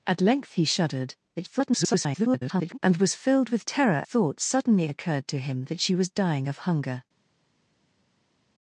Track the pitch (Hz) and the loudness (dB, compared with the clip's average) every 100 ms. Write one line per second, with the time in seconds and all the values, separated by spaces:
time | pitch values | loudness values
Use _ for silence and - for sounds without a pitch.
0 | - 175 185 277 - - 156 - 160 135 | -2 2 4 2 -2 -2 0 2 0 -2
1 | 131 - _ - 180 - 277 247 - 180 | -6 -10 _ -12 -6 -4 0 0 2 0
2 | 151 135 226 254 127 185 165 - 185 170 | 0 0 0 0 -2 -2 -4 0 2 2
3 | 190 - - 269 247 233 - - 254 143 | 2 0 2 2 2 -2 -4 0 2 2
4 | 143 247 160 - - 262 254 202 160 143 | 0 0 0 -2 -2 0 2 2 2 -4
5 | 175 143 - 143 135 131 131 165 - 180 | -2 -2 -2 -6 -4 -6 -6 -4 0 0
6 | 185 - 185 143 135 135 - 160 131 127 | 0 0 0 0 -2 -4 -2 -2 -2 -8
7 | _ _ _ _ _ _ _ _ _ _ | _ _ _ _ _ _ _ _ _ _
8 | _ _ _ _ _ _ | _ _ _ _ _ _